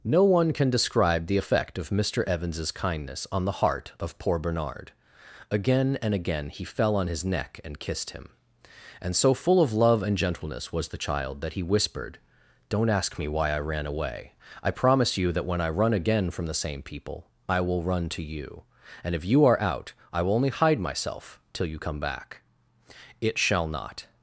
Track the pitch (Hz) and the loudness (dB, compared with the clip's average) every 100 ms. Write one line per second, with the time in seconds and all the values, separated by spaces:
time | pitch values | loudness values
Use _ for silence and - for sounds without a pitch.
0 | 107 160 202 180 165 147 135 120 - 120 | 4 4 6 6 4 2 2 2 2 4
1 | 90 85 85 98 - 82 - - 80 98 | 4 4 2 0 2 0 0 -8 -2 0
2 | 107 - - 87 87 80 80 - 92 80 | 0 0 0 0 -2 -4 -6 -4 -2 -2
3 | 69 67 - 95 92 - 90 71 - - | -6 -10 -4 -2 -2 2 0 0 -8 -8
4 | 85 - - 85 82 82 73 - - _ | -8 -4 -2 0 0 -2 -4 -8 -16 _
5 | _ _ - - - 107 101 127 135 135 | _ _ -20 -20 -4 -2 2 2 2 0
6 | 110 101 87 78 73 - 90 - 110 104 | 0 0 0 -4 -4 -10 -10 -2 0 2
7 | 87 82 92 92 - - 80 73 - - | -2 -2 -2 -2 -4 -12 -14 -10 -8 -6
8 | - 64 - _ _ _ - - - - | -8 -12 -16 _ _ _ -20 -20 -20 -10
9 | 92 90 135 139 - 185 143 107 117 117 | -4 2 4 4 4 4 6 6 6 6
10 | 101 98 90 87 78 64 - 82 78 - | 2 0 0 -2 -6 -8 -4 -4 -4 -6
11 | - 71 67 69 80 - 85 101 - - | -4 -4 -4 -6 -6 -4 0 0 0 -6
12 | 58 - _ _ _ _ _ 104 113 101 | -10 -12 _ _ _ _ _ 0 2 2
13 | - - 76 78 76 76 76 78 73 73 | -2 -4 -4 0 0 0 -2 -4 -4 -4
14 | 71 52 - _ - - - - 131 135 | -4 -6 -14 _ -20 -4 -4 2 4 4
15 | 120 - 90 85 80 87 82 80 113 104 | 2 2 0 0 -2 -2 0 2 2 2
16 | 82 110 87 - 82 78 82 71 - 71 | 2 0 0 -2 -4 -4 -4 -8 -10 -12
17 | - 76 - _ - 92 90 90 85 90 | -10 -12 -14 _ -2 0 2 0 0 0
18 | 85 - 78 78 67 - - _ - - | -2 -6 -8 -8 -10 -14 -20 _ -20 -10
19 | 90 85 87 135 143 113 101 64 - - | -4 -4 2 6 6 6 2 -2 -8 -18
20 | - 87 90 110 135 - 160 143 80 - | -6 -2 2 2 0 2 2 2 -2 -4
21 | - - - - _ - 90 78 - 76 | -6 -8 -14 -20 _ -4 -4 -4 -6 -4
22 | 73 64 - - _ _ _ _ _ - | -4 -6 -12 -20 _ _ _ _ _ -20
23 | - - - - - 95 82 76 52 - | -20 -4 -2 0 0 2 0 -4 -8 -14
24 | - _ | -20 _